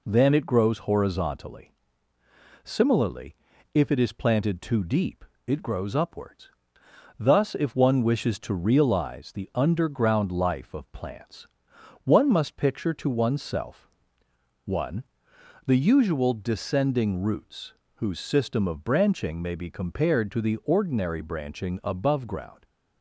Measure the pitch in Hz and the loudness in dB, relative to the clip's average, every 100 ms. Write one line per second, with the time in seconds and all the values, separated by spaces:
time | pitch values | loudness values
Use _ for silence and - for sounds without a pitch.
0 | - 113 135 147 - 120 110 113 - 104 | 2 4 4 4 4 4 4 0 0 2
1 | 101 90 80 69 - 60 - _ _ _ | 2 0 -4 -6 -12 -16 -20 _ _ _
2 | _ _ _ _ - - - - 269 202 | _ _ _ _ -20 -20 -12 0 2 4
3 | 101 62 67 _ _ _ _ 151 143 131 | 0 -4 -14 _ _ _ _ 0 2 2
4 | 120 - 120 110 104 92 - 113 85 151 | 0 0 0 2 0 -4 -2 -2 0 0
5 | 127 - - _ - 143 - 95 101 123 | -2 -6 -20 _ -6 -4 -2 -4 -2 -4
6 | 165 - - _ - _ _ _ _ - | -4 -8 -16 _ -20 _ _ _ _ -20
7 | - - 110 170 214 - 139 127 127 135 | -20 -2 4 4 2 -4 -2 2 4 4
8 | 113 117 120 104 - 92 92 135 139 95 | 2 0 -2 -4 -4 -2 2 4 4 0
9 | 67 64 - 104 95 120 151 165 160 135 | -2 -10 -12 -12 -6 0 0 2 -2 0
10 | 113 110 101 90 90 76 - 78 - - | 2 2 0 0 -2 -2 -8 -14 -12 -12
11 | 69 58 - - - _ _ - - - | -12 -12 -18 -20 -20 _ _ -20 -20 -10
12 | - 170 294 185 147 - 143 131 165 156 | 4 4 6 2 0 -2 -2 -2 -6 -4
13 | 147 117 117 143 - 85 58 - _ _ | -4 0 0 0 -4 -6 -6 -14 _ _
14 | _ _ _ _ _ _ - 90 65 92 | _ _ _ _ _ _ -4 -4 -4 -8
15 | - _ _ _ - - - 131 151 277 | -10 _ _ _ -20 -12 0 2 4 4
16 | 220 147 127 117 101 107 - 139 135 123 | 4 2 0 0 -2 -4 0 0 2 2
17 | 110 90 101 92 - - - _ _ _ | 0 0 -2 -2 -8 -18 -18 _ _ _
18 | 107 87 - 147 131 117 92 78 92 143 | -4 -4 0 0 0 -2 -2 -2 -2 2
19 | 208 - 82 82 87 85 87 - 90 - | 2 0 -4 -4 -6 -6 -8 -6 -8 -2
20 | 165 139 104 113 110 110 - 180 190 123 | 0 0 0 -2 -2 -2 0 0 0 -2
21 | 87 82 78 80 73 - 92 90 101 92 | -2 -4 -6 -6 -6 -6 -6 -4 -6 -2
22 | 120 147 117 82 - - _ _ _ _ | -2 -2 -4 -10 -10 -20 _ _ _ _